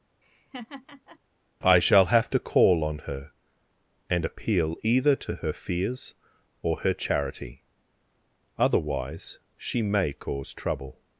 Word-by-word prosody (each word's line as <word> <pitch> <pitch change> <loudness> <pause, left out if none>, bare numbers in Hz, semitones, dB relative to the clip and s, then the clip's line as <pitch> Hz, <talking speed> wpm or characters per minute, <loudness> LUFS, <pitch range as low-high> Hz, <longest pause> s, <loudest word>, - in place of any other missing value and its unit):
'I 90 -1 +7
shall 95 +2 +6
have 115 +3 +3
to - - +2
call 85 -4 +4
on 75 -1 -3
her, 70 +1 -8 0.8
and 85 -2 +1
appeal 85 -7 -1
either 130 +6 +4
to - - -6
her - - -3
fears 95 +9 -4 0.5
or - - -1
her - - +1
charity, 65 -3 -4 0.9
otherwise 75 +1 -1 0.2
she 120 - -2
may 100 -7 +1
cause 70 -2 -6
trouble.' 70 -2 -5
85 Hz, 115 wpm, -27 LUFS, 70-105 Hz, 0.9 s, I